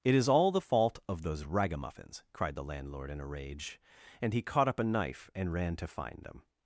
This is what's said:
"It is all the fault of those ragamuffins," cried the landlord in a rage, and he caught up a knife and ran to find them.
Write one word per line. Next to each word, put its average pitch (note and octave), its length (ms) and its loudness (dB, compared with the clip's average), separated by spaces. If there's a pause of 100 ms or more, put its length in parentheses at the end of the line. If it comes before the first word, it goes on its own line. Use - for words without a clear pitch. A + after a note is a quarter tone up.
"It C3 120 6
is B2+ 120 6
all D#3+ 240 6
the F#3 140 0
fault A2+ 320 4 (100)
of F2 140 -4
those D#2 220 -2
ragamuffins," D2+ 800 -4 (100)
cried D2+ 220 -4
the C#2 80 -6
landlord C#2 480 -8
in D2 80 -8
a C#2 80 -8
rage, C#2+ 520 -10 (400)
and A2 140 0
he A#2+ 80 2
caught C3+ 260 2
up B2+ 120 -2
a A2+ 100 0
knife F#2 460 -2
and F#2 180 -2
ran F2 220 0
to E2+ 100 -6
find - 380 -10
them. - 180 -14 (240)